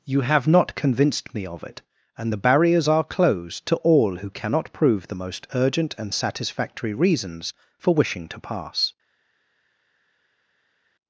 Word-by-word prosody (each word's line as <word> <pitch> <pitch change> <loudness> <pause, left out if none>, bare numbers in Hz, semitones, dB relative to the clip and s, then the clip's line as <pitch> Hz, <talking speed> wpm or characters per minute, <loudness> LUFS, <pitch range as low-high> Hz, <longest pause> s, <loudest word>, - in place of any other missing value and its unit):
"You 140 +1 0
have 145 +2 +2
not 175 +2 +5
convinced 140 0 +1
me 105 -3 -5
of 85 -2 -11
it, - - -13 0.3
and 115 -1 -3
the 105 -2 -5
barriers 160 +5 +5
are 155 +1 +4
closed 105 - -1
to 165 - +2
all 130 - +4
who 100 +1 -9
cannot - - -3
prove 100 -6 +1
the 95 -3 -8
most 90 0 -8
urgent 135 +5 0
and 105 -3 -7
satisfactory 110 -2 -3
reasons 100 - 0 0.3
for 175 - +2
wishing 95 - 0
to - - -11
pass. - - -2
125 Hz, 145 wpm, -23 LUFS, 95-155 Hz, 0.3 s, not